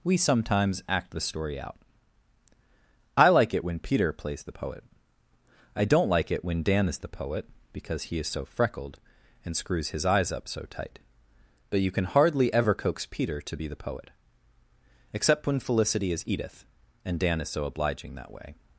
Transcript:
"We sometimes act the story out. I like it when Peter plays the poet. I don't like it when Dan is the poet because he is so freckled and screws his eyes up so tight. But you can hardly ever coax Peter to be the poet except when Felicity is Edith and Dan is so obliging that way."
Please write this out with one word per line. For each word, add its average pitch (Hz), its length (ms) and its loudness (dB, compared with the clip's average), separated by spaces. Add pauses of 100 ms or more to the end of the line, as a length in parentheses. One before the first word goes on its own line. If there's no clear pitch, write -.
"We 180 140 2
sometimes 101 720 2
act - 220 0
the 82 100 -6
story 78 380 -4
out. - 180 -10 (1400)
I 151 140 10
like 151 240 6
it 87 100 0
when 85 160 -2
Peter 101 320 2
plays - 320 -8
the - 80 -12
poet. 67 320 -8 (920)
I 104 100 0
don't 147 240 4
like 85 220 2
it 85 120 -2
when 85 200 -2
Dan 98 260 2
is - 80 -6
the - 100 -12
poet 73 380 -6 (260)
because - 320 -6
he 85 160 -4
is 73 80 -4
so 69 160 -6
freckled 71 560 -4 (460)
and 85 100 -4
screws 82 340 -2
his 80 160 -6
eyes 92 260 2
up 69 160 -8
so - 160 -10
tight. - 360 -12 (680)
But 101 120 0
you 95 100 2
can 95 140 0
hardly 139 480 4
ever 110 200 4
coax - 340 -2
Peter 76 340 -4
to - 160 -8
be 78 120 -6
the 73 80 -6
poet - 360 -10 (1000)
except 151 360 2
when 139 120 0
Felicity 104 520 0
is 82 160 -4
Edith - 380 -6 (380)
and 87 160 -2
Dan 82 220 2
is 73 80 -6
so 73 160 -4
obliging 71 500 -4
that 62 160 -12
way." - 280 -16 (180)